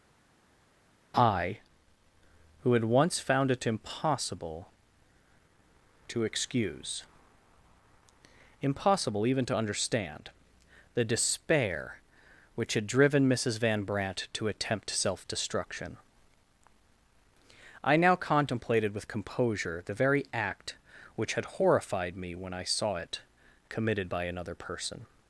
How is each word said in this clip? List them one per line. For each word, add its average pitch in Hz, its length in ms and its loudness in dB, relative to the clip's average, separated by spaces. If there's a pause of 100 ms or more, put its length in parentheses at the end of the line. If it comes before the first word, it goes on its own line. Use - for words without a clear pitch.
(1160)
I, 101 440 4 (1040)
who 123 100 4
had 117 100 4
once 127 360 4
found 135 300 2
it 127 160 0
impossible 98 1000 -4 (1400)
to 117 140 -2
excuse, 98 800 -2 (1600)
impossible 135 640 2
even 131 200 2
to 120 100 -2
understand, 104 720 -2 (640)
the 120 120 2
despair 107 880 0 (600)
which - 180 -4
had 110 120 0
driven 139 420 6
Missus 123 300 0
Van 110 260 2
Brandt 98 500 -4
to 110 140 -4
attempt - 420 -4
self - 380 -4
destruction - 720 -6 (1900)
I 151 140 6
now 180 180 6
contemplated 117 800 2
with 101 120 -8
composure 104 800 -2
the 104 80 -6
very 135 300 2 (100)
act 104 420 -4 (400)
which - 180 -2
had 113 120 -2
horrified 101 720 0
me 90 160 -8
when 90 200 -8
I 90 100 -6
saw 104 320 -2
it - 240 -8 (500)
committed 104 400 -2
by 87 140 -2
another 87 320 -6
person. - 500 -10 (240)